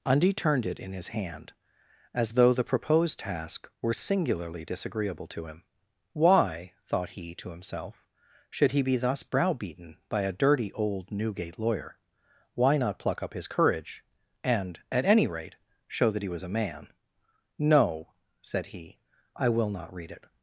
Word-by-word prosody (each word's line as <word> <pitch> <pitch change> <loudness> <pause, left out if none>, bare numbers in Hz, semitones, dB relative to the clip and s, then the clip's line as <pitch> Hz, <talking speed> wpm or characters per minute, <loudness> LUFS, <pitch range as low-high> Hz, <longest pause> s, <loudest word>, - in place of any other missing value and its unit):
Undy 145 +9 +4
turned 150 - +1
it 90 -1 -4
in 95 - -9
his 90 -2 -3
hand 85 -7 -7 0.6
as 115 -2 +2
though 125 0 +7
the 125 0 +1
proposed 155 +7 +2
task 80 -2 -2
were 115 - 0
singularly 85 - +1
disagreeable 100 +2 -3
to 85 - -8
him. 80 +1 -13 0.5
Why, 150 - +4
thought 90 -1 -3
he 85 -3 -11
to 90 - -10
himself, 90 +4 -4 0.4
should 140 -3 +3
he 140 +1 +2
be 130 -1 +2
thus 125 +3 0
browbeaten 90 - -2
by 105 -2 -1
a 95 0 -1
dirty 125 +1 +2
old 100 -4 -3
Newgate 100 -5 -5
lawyer? 110 -1 -3 0.6
Why 135 +4 +4
not 125 - -1
pluck - - -2
up - - -7
his - - -1
courage, - - 0 0.4
and, 95 -9 -1
at 125 0 +1
any 210 +2 +6
rate, 80 -1 -8 0.3
show 115 - +2
that 105 -1 -3
he 100 - -3
was 85 0 -5
a 90 - -8
man? 110 -2 -4 0.7
'No,' 145 - +3 0.3
said - - -2
he, 80 -2 -14 0.4
'I 125 - +2
will 115 -2 +1
not 90 -4 -8
read 85 -2 -10
it.' - - -15
105 Hz, 165 wpm, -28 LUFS, 90-130 Hz, 0.7 s, though